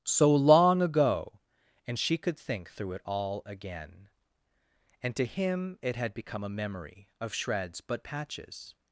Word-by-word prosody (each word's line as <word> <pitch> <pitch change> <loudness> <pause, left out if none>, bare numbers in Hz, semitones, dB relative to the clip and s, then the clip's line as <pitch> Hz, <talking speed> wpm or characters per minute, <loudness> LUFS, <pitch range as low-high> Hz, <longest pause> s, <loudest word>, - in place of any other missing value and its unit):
So 150 -1 +6
long 160 +6 +8
ago! 155 -4 +1 0.5
And 120 - -5
she 165 - +2
could 165 -1 -3
think 90 - -7
through 95 -3 -8
it 95 - -9
all 100 0 -4
again. 95 -1 -13 0.9
And 125 -2 -4
to 130 - +1
him 185 +5 -3
it 125 -1 -3
had 120 -3 -4
become 105 -2 -9
a 100 - -6
memory 100 -2 -8
of 115 -1 -6
shreds 90 -4 -3
but 120 -2 -7
patches. 150 0 -10
115 Hz, 155 wpm, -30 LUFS, 100-150 Hz, 0.9 s, long